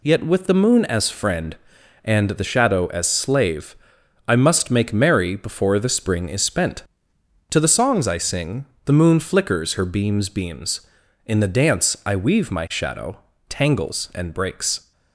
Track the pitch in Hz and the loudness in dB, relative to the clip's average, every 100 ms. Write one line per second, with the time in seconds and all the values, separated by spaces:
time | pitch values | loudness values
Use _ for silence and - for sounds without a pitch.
0 | 147 160 160 185 - 185 208 240 - 113 | 2 2 2 0 2 4 6 4 4 0
1 | - - 104 85 80 - _ _ _ _ | -2 -2 -2 -2 -6 -10 _ _ _ _
2 | - 107 101 101 95 127 117 92 87 87 | 0 2 2 -2 -2 2 2 2 0 -2
3 | 87 - - 139 98 78 - - _ _ | -2 -2 0 2 2 -2 -10 -20 _ _
4 | _ _ - 120 139 170 - 123 117 107 | _ _ 0 4 4 2 0 0 2 2
5 | 151 131 90 101 107 - 98 101 123 - | 2 2 0 -4 -10 -2 0 2 0 -4
6 | - 87 87 98 - - 123 - - _ | -2 -2 -4 -4 -4 -2 -4 -4 -20 _
7 | _ _ _ _ _ 160 156 - 240 214 | _ _ _ _ _ 0 2 0 0 0
8 | 107 87 - 92 82 117 139 _ - 147 | -2 -4 -4 -6 -6 -10 -12 _ 2 4
9 | 165 165 - 190 190 87 82 - 90 101 | 6 4 2 -2 0 -4 -4 -4 -2 -2
10 | 101 104 101 104 90 69 - - _ _ | 0 -2 -2 -6 -8 -8 -8 -8 _ _
11 | _ _ - 107 101 98 156 101 - - | _ _ -2 0 2 2 2 2 -2 -4
12 | - 101 107 220 165 85 82 - 71 - | -4 -2 0 0 0 -6 -6 -6 -6 -6
13 | 60 - _ _ _ - 143 135 80 - | -10 -12 _ _ _ -2 0 2 -2 -8
14 | - - 87 80 95 - - - _ _ | -10 -8 -8 -4 -6 -4 -6 -6 _ _
15 | _ | _